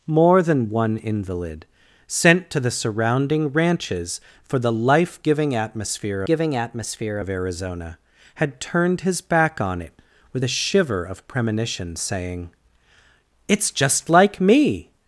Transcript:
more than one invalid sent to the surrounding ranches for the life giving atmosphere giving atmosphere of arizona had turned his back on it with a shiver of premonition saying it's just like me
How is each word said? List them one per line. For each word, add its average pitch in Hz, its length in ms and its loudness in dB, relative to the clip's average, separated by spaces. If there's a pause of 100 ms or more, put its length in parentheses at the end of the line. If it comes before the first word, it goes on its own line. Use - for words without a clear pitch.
more 170 340 6
than 143 280 2
one 110 280 0
invalid 92 680 -6 (420)
sent 175 420 2
to 156 100 -2
the 123 120 0
surrounding 131 800 0
ranches 143 720 -2 (260)
for 139 140 -2
the 120 120 0
life 131 520 2
giving 151 320 0
atmosphere 107 720 -4
giving 156 300 0
atmosphere 113 640 -6
of 95 100 -6
arizona 90 680 -6 (360)
had 143 240 -4
turned 175 420 -2
his 180 200 -2
back 160 400 0
on 92 200 -2
it - 200 -16 (320)
with 131 120 -2
a 131 60 -2
shiver 131 560 0
of 95 240 -12
premonition 110 680 -2
saying 90 560 -6 (960)
it's 202 220 0
just - 380 -2
like - 320 6
me 185 540 4 (140)